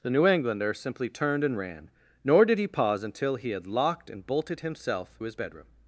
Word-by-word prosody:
The 125 - -3
New 145 +8 +5
Englander 115 - +2
simply 125 -1 -6
turned 145 +1 -1
and 135 -6 +1
ran, 85 -5 -9 0.3
nor 155 +11 +8
did 230 -1 +3
he 205 -1 0
pause 105 - 0
until 135 +6 -3
he 125 -2 -6
had 95 -3 -7
locked 170 - -1
and 100 -4 -14
bolted 155 +5 -3
himself 160 - -6
his 115 -1 -7
bedroom. - - -9
130 Hz, 205 wpm, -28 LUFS, 105-155 Hz, 0.3 s, nor